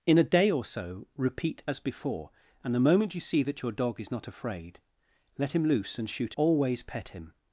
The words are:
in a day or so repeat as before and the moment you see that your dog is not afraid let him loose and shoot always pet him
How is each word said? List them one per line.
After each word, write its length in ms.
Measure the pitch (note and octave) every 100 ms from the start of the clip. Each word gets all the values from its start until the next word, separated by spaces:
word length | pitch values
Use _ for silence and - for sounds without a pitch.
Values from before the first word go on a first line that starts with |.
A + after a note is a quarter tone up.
in 120 | - D#3+
a 60 |
day 260 | D#3+ F3 G#3
or 160 | D3+
so 420 | G#2+ - F2+ F#2 -
repeat 460 | - C3 - - - -
as 120 | C#3
before 520 | C#3 - C#3+ F#2 D#2 _ _ _
and 100 | B2
the 60 | B2
moment 340 | C3 F#3 G#3+
you 80 | E3+
see 220 | - D#3+
that 180 | C3 C#3+
your 100 | B2
dog 280 | G#2+ B2 A2+
is 120 | G#2
not 160 | A#2+ -
afraid 520 | - B2 F#2 E2 - _ _ _ _ _ -
let 180 | C#3
him 100 | E3+
loose 320 | D#3 C3 G2 -
and 120 | A2
shoot 260 | - A#2
always 480 | - D#3 D#3 C3 B2
pet 260 | - A#2+ -
him 240 | F#2+ E2 _ _